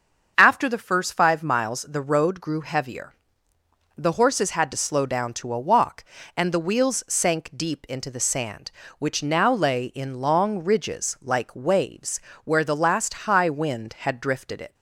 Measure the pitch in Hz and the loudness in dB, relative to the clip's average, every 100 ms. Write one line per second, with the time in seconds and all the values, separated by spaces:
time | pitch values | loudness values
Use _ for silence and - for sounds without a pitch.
0 | _ _ _ - 214 - 277 226 - 180 | _ _ _ 6 6 6 -2 -2 -2 -2
1 | 175 - 165 160 160 120 110 127 - 147 | -2 4 4 4 0 0 0 -6 -6 -6
2 | 139 147 160 185 156 156 143 156 131 98 | 0 2 2 -2 -6 -6 -2 -4 -4 -12
3 | - _ _ _ _ _ _ _ _ - | -14 _ _ _ _ _ _ _ _ -4
4 | 165 160 247 - 190 175 151 - - 147 | -4 4 2 2 -2 0 0 0 -2 0
5 | 135 127 120 117 123 120 143 233 - - | 0 -2 -4 -6 -6 -6 4 4 4 -4
6 | _ - - - 180 170 165 226 262 247 | _ -20 -10 -4 0 0 0 2 2 0
7 | - - 185 165 - 127 160 143 - 131 | -4 0 0 0 -6 -8 -6 -6 -8 -10
8 | 135 123 - 139 117 98 - - - - | -8 -4 -2 -2 -6 -10 -18 -20 -20 -6
9 | 151 - 147 160 214 247 147 127 127 131 | -4 -2 0 2 2 4 2 0 -4 -8
10 | 135 127 139 160 208 202 160 214 - 76 | -8 -4 2 2 2 -2 0 0 0 -6
11 | - - 131 127 113 - 139 190 139 - | -8 -8 -2 -2 -2 -6 0 0 0 -8
12 | - - - - - 156 156 147 165 202 | -10 -10 -12 -18 -2 0 0 2 2 2
13 | - - - 190 175 143 156 120 110 - | -2 -8 0 2 2 0 -4 -4 -10 -6
14 | 139 127 135 131 - 104 85 _ | -6 -4 -4 -4 -6 -12 -14 _